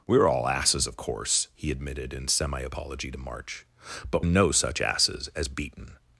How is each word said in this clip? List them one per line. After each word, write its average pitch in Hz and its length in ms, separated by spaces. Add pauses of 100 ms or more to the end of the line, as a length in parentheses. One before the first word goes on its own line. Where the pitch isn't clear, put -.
"We're 107 200
all 64 200
asses, 69 400
of 64 100
course," - 560
he - 160
admitted, 67 420
in 67 160
semi 71 340
apology 65 500
to - 80
March; - 480 (420)
"but 82 160
no 87 260
such - 300
asses - 560
as 73 100
Beaton." - 520 (220)